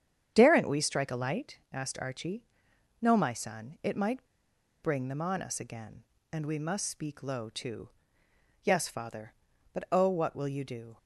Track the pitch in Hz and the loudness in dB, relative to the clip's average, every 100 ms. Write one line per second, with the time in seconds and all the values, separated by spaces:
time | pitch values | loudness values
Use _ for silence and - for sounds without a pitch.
0 | _ _ _ - 262 311 - 143 - 147 | _ _ _ 8 10 8 4 0 0 -2
1 | 139 123 127 190 302 - _ 135 131 - | -2 -2 -2 -4 -6 -18 _ -8 -6 -6
2 | 131 131 156 220 _ _ _ _ _ _ | -8 -6 -8 -8 _ _ _ _ _ _
3 | 233 226 143 117 117 110 117 165 - - | 4 4 4 -2 -8 -10 -14 -6 -6 -2
4 | 202 262 _ _ _ _ _ _ 165 139 | -2 -2 _ _ _ _ _ _ -2 0
5 | 127 139 175 190 - - 123 113 107 110 | -2 -4 -2 -4 -4 -8 -8 -12 -12 -18
6 | _ _ _ 160 151 156 156 202 - - | _ _ _ -6 -4 -4 -2 -4 -4 -6
7 | 151 - 135 127 110 - 127 107 - _ | -8 -8 -6 -4 -6 -6 -6 -8 -12 _
8 | _ _ _ _ _ _ - 180 - - | _ _ _ _ _ _ 2 2 2 -6
9 | 117 110 113 _ _ _ _ 190 - 185 | -8 -10 -12 _ _ _ _ -10 0 4
10 | 190 180 156 - 143 139 135 120 117 113 | 4 2 -2 -2 -4 -4 -6 -10 -12 -20